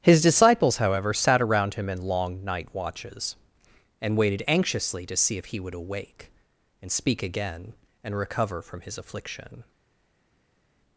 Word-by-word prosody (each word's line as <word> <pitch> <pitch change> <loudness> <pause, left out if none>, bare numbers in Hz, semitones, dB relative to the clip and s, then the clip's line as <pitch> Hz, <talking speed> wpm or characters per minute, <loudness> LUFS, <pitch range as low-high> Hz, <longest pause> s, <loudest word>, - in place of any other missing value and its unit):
His 170 -2 +9
disciples, 220 - +7
however, 95 +2 0
sat 125 +4 +4
around 105 -4 +1
him 105 -3 -5
in 95 -2 -5
long 90 0 -4
night 90 -4 -6
watches, - - -7 0.7
and 110 0 -1
waited 105 -2 +1
anxiously 150 - +1
to 95 - -9
see 115 +3 +4
if 90 - -10
he 110 - -8
would 90 -1 -10
awake, 95 +3 -11 0.5
and - - -14
speak - - 0
again, 95 +1 -7 0.3
and 105 -4 -8
recover 100 -3 -3
from - - -15
his - - -10
affliction. - - -12
100 Hz, 150 wpm, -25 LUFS, 95-115 Hz, 0.7 s, His